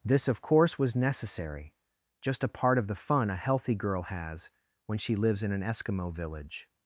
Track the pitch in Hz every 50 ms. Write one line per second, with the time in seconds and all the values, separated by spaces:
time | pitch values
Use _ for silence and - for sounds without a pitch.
0 | _ 107 135 139 - - 117 - - - 156 156 165 165 - - 139 127 110 123
1 | 127 135 131 - - 104 - - 82 78 76 73 76 76 _ _ _ _ _ _
2 | _ _ _ _ - 139 131 - - 127 - - - 127 127 127 107 98 104 -
3 | - - 147 139 117 104 95 90 - 135 135 131 - - 117 98 - 101 95 92
4 | 87 - 95 87 82 80 80 82 - - _ _ _ _ _ _ _ - 107 104
5 | - - 113 101 107 113 107 98 110 101 101 98 92 110 113 - - - 101 95
6 | 90 87 82 82 85 78 78 78 76 76 - - - _ _ _ _